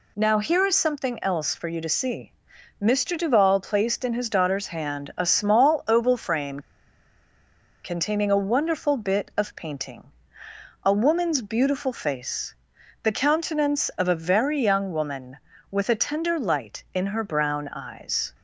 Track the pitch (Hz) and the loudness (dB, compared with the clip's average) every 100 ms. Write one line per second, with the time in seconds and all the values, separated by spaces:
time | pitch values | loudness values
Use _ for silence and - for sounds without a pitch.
0 | _ - 214 214 208 349 392 381 320 294 | _ -2 2 2 2 2 2 0 -2 -2
1 | 254 240 190 175 151 - 170 165 160 - | -4 -2 -2 0 -2 -6 -4 -4 -4 -2
2 | 254 165 117 _ _ - - _ 202 269 | -2 -6 -10 _ _ -20 -20 _ 0 2
3 | - 339 330 233 190 196 - 208 226 - | 0 -2 4 6 6 4 2 0 0 -2
4 | 247 233 233 196 185 196 - 165 147 143 | -2 -4 -2 0 2 0 -4 -6 -4 -4
5 | 143 - - - 208 214 277 320 - 226 | -8 -4 0 0 4 6 6 4 2 2
6 | 233 247 - 156 143 139 - _ _ _ | 4 0 0 -2 -2 -8 -12 _ _ _
7 | _ _ _ _ _ _ _ _ - 175 | _ _ _ _ _ _ _ _ -8 -6
8 | 185 208 208 202 196 254 320 320 - 277 | -2 0 2 2 2 0 0 0 0 0
9 | 202 196 - - 208 - 160 139 - 123 | 0 -2 0 -2 -4 -6 -10 -8 -10 -12
10 | 139 _ _ - - - - _ 196 202 | -20 _ _ -20 -20 -18 -20 _ 2 4
11 | 247 339 349 285 208 226 269 269 269 - | 4 4 0 -2 -2 2 2 2 -4 -2
12 | 151 127 - - - _ _ _ - _ | -4 -4 -6 -8 -10 _ _ _ -20 _
13 | 220 214 277 320 320 302 294 294 - - | -2 0 2 2 0 0 2 0 -4 -2
14 | 180 165 165 196 269 302 220 196 196 160 | 0 0 2 2 2 2 2 2 0 -2
15 | 151 135 127 127 _ - _ 196 196 214 | -2 -6 -10 -18 _ -20 _ -2 0 0
16 | - 302 330 339 208 147 107 - _ 185 | 0 -2 -2 0 0 0 -2 -16 _ -4
17 | 196 214 214 151 147 147 147 - 127 - | -2 -2 -2 0 0 -2 -4 -8 -12 -14
18 | - - - _ | -6 -6 -6 _